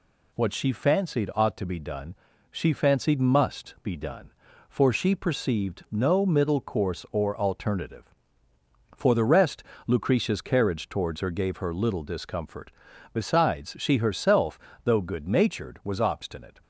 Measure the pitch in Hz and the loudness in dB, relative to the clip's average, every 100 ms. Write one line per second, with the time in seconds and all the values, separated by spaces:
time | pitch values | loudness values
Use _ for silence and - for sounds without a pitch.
0 | _ _ _ - 113 - 135 120 143 170 | _ _ _ -2 -2 0 -2 0 2 2
1 | 185 123 98 107 110 - 92 87 76 69 | 0 -2 -2 0 0 0 -6 -4 -6 -8
2 | 71 - _ _ _ - 165 147 143 139 | -10 -14 _ _ _ -2 0 2 2 2
3 | - 143 127 139 131 - - - - 80 | 0 2 4 4 2 -4 -18 -10 -8 -6
4 | 73 87 - _ _ - _ - 135 113 | -8 -10 -18 _ _ -20 _ 2 2 2
5 | 185 196 180 - - 113 98 85 - 107 | 0 0 -2 -4 -2 -2 -2 -6 -6 -2
6 | 131 190 196 151 143 147 - 117 95 87 | 2 2 2 2 2 0 -2 -2 0 -2
7 | - 107 104 104 101 92 110 101 71 64 | -4 -2 -2 0 -2 -2 -2 -2 -4 -12
8 | _ _ _ _ _ _ _ _ _ - | _ _ _ _ _ _ _ _ _ 0
9 | 131 113 113 170 170 - - - - 120 | 2 4 6 6 4 -2 -20 -12 0 0
10 | - 127 - 104 - 127 107 80 - 101 | 2 0 2 -4 0 2 2 0 -4 -2
11 | 87 80 92 85 95 85 90 85 117 92 | -2 -2 -4 -2 -4 -2 -6 -2 -2 -2
12 | 76 82 - 90 80 - - _ - - | -6 -8 -6 -8 -8 -14 -18 _ -20 -20
13 | - 113 - 165 156 76 71 - - 135 | -8 -6 0 2 2 0 -8 -8 0 0
14 | 110 95 - 202 82 - - - - 113 | 0 0 2 2 2 -6 -20 -6 0 0
15 | 87 85 76 123 208 - 69 - 101 98 | 0 -6 0 2 2 -2 -12 -10 -8 -2
16 | 107 76 - 67 60 - | -2 -2 -10 -16 -16 -20